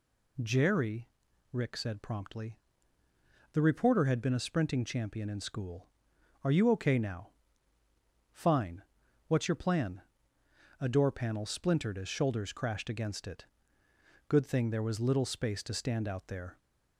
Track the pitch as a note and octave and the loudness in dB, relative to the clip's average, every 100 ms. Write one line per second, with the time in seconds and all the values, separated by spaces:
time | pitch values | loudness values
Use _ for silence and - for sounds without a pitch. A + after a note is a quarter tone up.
0 | _ _ _ - A2+ B2+ D#3 G#3 A2+ A2+ | _ _ _ -8 0 2 2 2 -2 -4
1 | A#2+ _ _ _ _ B2 A#2+ - B2 G#2 | -12 _ _ _ _ -4 -4 -4 -6 -6
2 | - A2 F#2+ A2+ A2+ A2 _ _ _ _ | -6 -6 -6 -10 -10 -12 _ _ _ _
3 | _ _ _ _ _ D#3 D#3 D3+ A#3+ A3+ | _ _ _ _ _ 4 4 6 4 6
4 | C3+ B2 C3 B2 - E3 D#3 C3 A#2 B2 | 4 2 2 0 0 0 2 0 0 -2
5 | G#2+ A2+ G#2 G#2 - A2+ F#2 F2 - _ | -2 -4 -6 -6 -6 -8 -8 -10 -16 _
6 | _ _ _ _ C3+ D#3 A#3 A3+ D3+ B2+ | _ _ _ _ 2 4 4 4 4 2
7 | G#2+ F2 - _ _ _ _ _ _ _ | 0 -6 -14 _ _ _ _ _ _ _
8 | _ _ _ - E3+ D3 F#2 F2+ _ _ | _ _ _ -2 2 2 0 -8 _ _
9 | _ _ _ D#3+ - E3 F#3 F3 G#2 F#2+ | _ _ _ 0 0 -2 0 0 0 -6
10 | _ _ _ _ _ _ - _ C3+ C3+ | _ _ _ _ _ _ -20 _ 2 4
11 | C#3 - A#2 G#2+ G#2+ - F3 D#3+ A#2 F#2+ | 4 2 -4 -2 -4 -2 2 2 0 -6
12 | F#2+ - C#3 A2+ G2+ - A#2+ G#2 - A2 | -8 0 0 0 -6 -4 -4 -4 -6 -4
13 | G#2+ G2 - E2+ - _ _ _ _ _ | -6 -6 -10 -14 -18 _ _ _ _ _
14 | _ _ _ D3 C#3 C3 A#2 A2 A2 G#2+ | _ _ _ 2 2 0 0 0 -2 0
15 | A#2+ C3+ B2+ - A#2 G2+ - G#2 - A2+ | 2 2 0 -2 -4 -4 -6 -6 -2 -2
16 | G#2 F#2+ - F#2+ F2 - _ _ _ | -2 -6 -8 -10 -10 -16 _ _ _